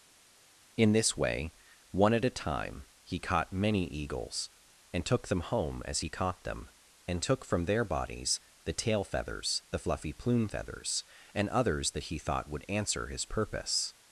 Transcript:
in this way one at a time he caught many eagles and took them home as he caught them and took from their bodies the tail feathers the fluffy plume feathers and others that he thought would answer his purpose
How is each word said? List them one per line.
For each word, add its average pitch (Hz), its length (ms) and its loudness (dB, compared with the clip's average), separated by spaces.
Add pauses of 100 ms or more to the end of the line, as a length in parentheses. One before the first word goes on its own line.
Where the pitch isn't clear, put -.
(760)
in 110 160 6
this 110 240 4
way 65 360 0 (400)
one 104 220 6
at 117 100 4
a 127 60 4
time 53 560 -4 (180)
he 90 160 -4
caught 82 320 0
many 95 360 2
eagles 69 640 -6 (420)
and 87 140 -2
took - 220 2
them 92 140 2
home 73 440 -2
as - 140 -2
he 82 120 -2
caught - 360 -2
them 55 240 -6 (380)
and 87 140 0
took - 220 0
from 87 220 0
their 107 180 2
bodies 65 560 -2 (240)
the 85 100 -2
tail 110 300 0
feathers - 680 -4
the 87 80 -2
fluffy - 340 -2
plume 117 360 2
feathers - 600 -6 (280)
and 101 160 2
others 87 420 2
that 73 140 -4
he 80 120 -4
thought 69 320 -2
would 73 180 -6
answer 98 400 -2
his - 160 -6
purpose - 680 -2 (180)